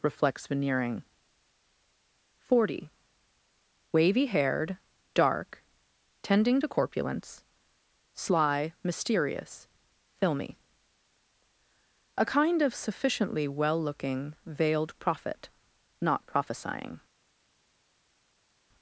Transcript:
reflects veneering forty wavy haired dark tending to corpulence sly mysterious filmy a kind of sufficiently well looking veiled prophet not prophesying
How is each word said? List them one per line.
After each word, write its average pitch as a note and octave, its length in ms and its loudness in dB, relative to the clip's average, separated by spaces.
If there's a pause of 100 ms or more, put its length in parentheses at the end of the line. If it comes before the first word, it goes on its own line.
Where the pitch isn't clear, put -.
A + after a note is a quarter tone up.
reflects C#3+ 440 -2
veneering C3 560 -2 (1300)
forty G#3 540 0 (1000)
wavy F#3+ 340 4
haired D#3 520 -2 (360)
dark - 500 2 (600)
tending G#3+ 360 4
to C4+ 100 -2
corpulence C3+ 760 -4 (720)
sly D3+ 680 0
mysterious - 880 -2 (460)
filmy D3 420 -2 (1600)
a A3+ 80 2
kind D#4 360 2
of C#4 140 2
sufficiently G3 720 -2
well D3+ 340 0
looking C#3+ 540 -4 (100)
veiled D#3 540 -2
prophet - 480 -6 (540)
not E3 240 0
prophesying - 720 -6 (1800)